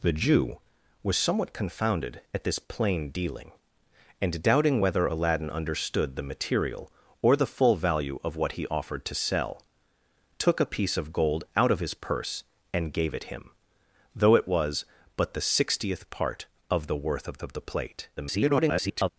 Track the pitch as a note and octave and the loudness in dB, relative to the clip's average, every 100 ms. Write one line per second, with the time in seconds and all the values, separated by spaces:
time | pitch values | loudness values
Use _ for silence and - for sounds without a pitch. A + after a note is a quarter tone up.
0 | F2 D#2 A#2+ C3+ B1 - _ _ _ _ | 2 2 4 4 2 -6 _ _ _ _
1 | G2+ F#2 - G#3+ F3+ - F#2+ - A2 F2+ | -2 0 0 0 -2 -4 -6 0 0 0
2 | C2 - _ - - - _ - A2 F2 | -2 -10 _ -4 -2 -4 _ -2 0 0
3 | D2 F2+ F2 C2 - - _ _ _ _ | -4 -4 -4 -6 -14 -20 _ _ _ _
4 | _ _ F#2+ D#2 A2+ C3 D3+ B2+ F#2+ F2+ | _ _ -2 0 2 4 4 4 2 2
5 | F2 D#2+ E2 D#2+ D#2 E2 D#2+ D#2 - G2+ | 0 2 2 2 -2 -4 -4 -4 -2 -2
6 | D2 C2+ C#2 - - A#2+ C#2+ G#1+ - _ | -2 -4 -8 -8 -2 0 0 -6 -14 _
7 | _ _ A#2 C#3 C3+ - B2+ F#2+ E2+ D#2 | _ _ 2 4 2 2 2 4 2 2
8 | C#2 C2+ E2 D#2 D#2 - D#2 D#2 - C#2+ | -2 -4 -6 -2 -2 -2 -4 -4 -4 -8
9 | - E2 - F2+ A1+ - _ _ _ _ | -6 -6 -2 -2 -2 -8 _ _ _ _
10 | _ _ _ _ - E3 D3+ - G2 - | _ _ _ _ 0 2 0 0 -2 -2
11 | D#2 E2 D#2 D#2+ - G2 A#2+ F#2 E2+ - | -4 0 2 0 -2 2 2 2 -2 -6
12 | - C2+ - - _ _ _ F2+ D#2+ E2 | -4 -4 -4 -10 _ _ _ -4 -2 -2
13 | D#2+ - - - - _ _ _ _ _ | -2 -4 -10 -12 -14 _ _ _ _ _
14 | _ - G#2 A2+ - F2 D2+ D2+ - _ | _ 4 6 6 6 0 0 -2 -10 _
15 | _ - F2+ - - - - - G2+ F2+ | _ -2 -2 -2 -2 0 0 0 -4 -4
16 | - - C#2+ A#1 - _ _ F2+ D2+ D2 | -8 -4 -4 -4 -16 _ _ -2 0 -2
17 | D2+ D2+ - D2+ C#2 D2+ - D#2 C2+ - | -2 -4 -6 -10 -8 -10 -6 -6 -6 -10
18 | - - D2 F#2 C#3+ C#3 D#3 F#2 G#2 - | -14 -10 -6 0 2 2 2 0 -2 -2
19 | F#2+ | -2